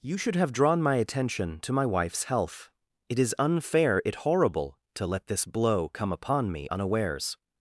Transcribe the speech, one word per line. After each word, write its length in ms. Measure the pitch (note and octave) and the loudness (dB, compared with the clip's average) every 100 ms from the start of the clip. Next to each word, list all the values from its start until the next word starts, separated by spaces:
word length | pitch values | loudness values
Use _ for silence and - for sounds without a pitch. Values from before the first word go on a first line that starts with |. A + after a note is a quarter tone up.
You 140 | C3 F#3+ | -6 -4
should 180 | B3 | 0
have 160 | F3 E3 | 2 0
drawn 300 | A#2 D3 E3+ | 4 4 4
my 140 | D3+ | 4
attention 680 | C3 A2 C3+ B2+ - F2 D#2+ | 2 2 0 -2 -2 -4 -4
to 120 | - | -2
my 120 | C3+ | 0
wife's 380 | C3+ F#2 E2+ - | 2 0 0 -4
health. 460 | - B2 E2+ - - _ _ _ _ | -2 0 0 -6 -20 _ _ _ _
It 100 | B2 | 0
is 160 | B2 - | 2 2
unfair, 640 | C#3+ E3+ - D#3+ D3+ F#2+ | 0 0 2 2 4 2
it 180 | G#2+ - | 0 -4
horrible 540 | D3 F3+ C3 D#2+ C#2+ - _ | 0 2 2 2 -4 -10 _
to 100 | - | -6
let 220 | F2+ F#2 - | -4 -4 -4
this 180 | G2 | -4
blow 440 | - A2+ A2+ G2+ D#2+ | -4 0 2 2 -2
come 240 | - G2+ | -4 -4
upon 400 | E2+ - C#3+ A2 | -4 -2 -2 0
me 160 | D#2+ C#2+ | -4 -6
unawares." 720 | F#2+ F#2+ A2 G2 C#2 - - _ _ | -4 0 0 0 -4 -8 -10 _ _